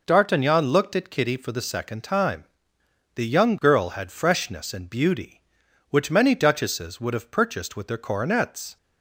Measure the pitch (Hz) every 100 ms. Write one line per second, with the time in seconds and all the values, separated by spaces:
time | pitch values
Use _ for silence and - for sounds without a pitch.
0 | - 175 202 165 135 160 135 165 202 185
1 | - - 120 127 - 120 - 104 - 113
2 | - 196 180 82 - _ _ _ _ _
3 | _ - 117 151 233 202 143 135 87 98
4 | 92 - 165 175 - 85 - 98 90 117
5 | 165 180 85 _ _ _ _ _ _ 143
6 | - 165 269 247 151 143 101 - 82 -
7 | 117 117 - - 226 - 87 - 98 113
8 | - 101 131 233 165 - - - _ _